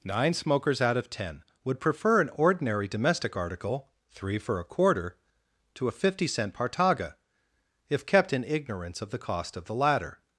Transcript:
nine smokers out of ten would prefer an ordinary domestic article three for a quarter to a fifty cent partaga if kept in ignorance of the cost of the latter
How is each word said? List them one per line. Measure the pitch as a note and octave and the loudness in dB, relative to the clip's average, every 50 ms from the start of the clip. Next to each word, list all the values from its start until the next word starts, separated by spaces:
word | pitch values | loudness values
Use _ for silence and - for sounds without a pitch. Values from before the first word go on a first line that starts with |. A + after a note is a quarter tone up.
| _ | _
nine | F#2+ F#2+ A2 C3 D#3+ E3+ | -2 0 2 2 2 0
smokers | - - D#3 C#3+ C#3 - D3+ C3+ A#2+ | 0 0 2 2 2 2 0 2 4
out | B2+ A#2+ A#2+ | 2 2 2
of | B2 A#2+ - | 0 -2 -4
ten | - - G2 E2+ D2+ D2 - _ _ _ _ | -8 -8 -8 -8 -8 -12 -18 _ _ _ _
would | C3 C3 - | -4 -4 0
prefer | - D#3+ D#3 - - A3 A3+ G#3+ | 0 0 0 2 2 4 4 4
an | D#3+ C3 | 4 2
ordinary | - - D3+ F3 G3 F3 D3 A#2 G#2+ G#2 G2+ | 0 4 4 4 4 4 0 0 0 0 -2
domestic | G2 - G#2+ A#2 D#3+ E3+ - - G#2+ - | -2 -2 0 2 2 2 2 -2 -4 -2
article | F#2+ F2 E2+ - - - G2 B2 C#3 - _ _ _ _ _ | -4 -4 -4 -4 -6 -4 -4 -4 -4 -6 _ _ _ _ _
three | _ - G2 G2 G2+ G#2+ | _ -8 -4 -4 -4 -2
for | - - G#2+ F2+ | -2 -2 -2 -2
a | F2 | -2
quarter | _ - - F#3 G3 F3+ F#2+ E2+ F2+ - _ _ _ _ _ _ _ _ _ _ _ _ | _ 0 2 4 4 4 2 -2 -6 -10 _ _ _ _ _ _ _ _ _ _ _ _
to | - C3 | -4 -4
a | A#2+ | -4
fifty | - - - F#3+ F#3+ - - | -2 0 0 0 0 0 -4
cent | - - - G#2+ G2+ - | -2 0 -2 -4 -4 -4
partaga | - A#2+ B2 - - F3+ F#3 E3+ A#2 F2+ D#2+ - _ _ _ _ _ _ _ _ _ _ _ _ _ _ _ | -4 -4 -4 0 2 2 2 2 0 -2 -8 -10 _ _ _ _ _ _ _ _ _ _ _ _ _ _ _
if | D3 C3+ - | -4 -4 0
kept | - - G3 F#3 - | 4 4 4 4 4
in | C#3 B2+ A#2 | -2 -4 -2
ignorance | A2+ D3+ D#3 C#3+ A#2+ G#2 F2+ F2 F2 F2+ - | -2 -4 -4 -2 -4 -6 -6 -6 -8 -8 -10
of | A2 G2 | -8 -8
the | - G#2+ | -8 -8
cost | - - F#2+ E2+ E2+ - - | -6 -4 -4 -4 -4 -6 -10
of | F#2 E2 | -12 -8
the | - A2 | -6 -2
latter | B2 C#3 D3 C#3+ B2 E2+ D#2 - _ _ _ _ | 2 2 2 2 2 -2 -6 -12 _ _ _ _